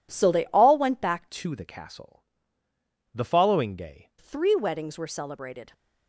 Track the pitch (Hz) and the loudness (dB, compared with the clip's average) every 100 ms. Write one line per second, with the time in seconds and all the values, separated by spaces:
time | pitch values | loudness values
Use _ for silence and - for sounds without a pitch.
0 | _ - 196 170 - 190 247 294 269 254 | _ 2 2 2 0 6 6 6 2 -2
1 | 185 170 _ - 175 135 85 - 76 - | -4 -4 _ -12 -10 -10 -12 -16 -18 -18
2 | - _ _ _ _ _ _ _ _ _ | -20 _ _ _ _ _ _ _ _ _
3 | _ 117 117 170 202 190 110 90 82 73 | _ -8 0 4 4 2 -2 -6 -14 -16
4 | _ _ _ 285 370 415 196 156 156 151 | _ _ _ -4 0 0 0 -6 -10 -10
5 | 160 - 143 143 131 127 110 _ _ _ | -10 -10 -10 -10 -12 -14 -18 _ _ _